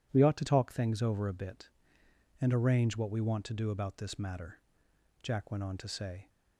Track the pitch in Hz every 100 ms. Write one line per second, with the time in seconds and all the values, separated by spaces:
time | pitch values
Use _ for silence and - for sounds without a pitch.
0 | _ 131 143 151 143 143 120 - 117 104
1 | 117 101 104 92 92 - - _ _ _
2 | _ _ _ _ 127 123 123 123 117 107
3 | 107 110 110 110 - 107 110 101 98 -
4 | 101 - 98 90 82 - _ _ _ _
5 | _ _ - 110 - 104 95 95 104 -
6 | 98 90 - _ _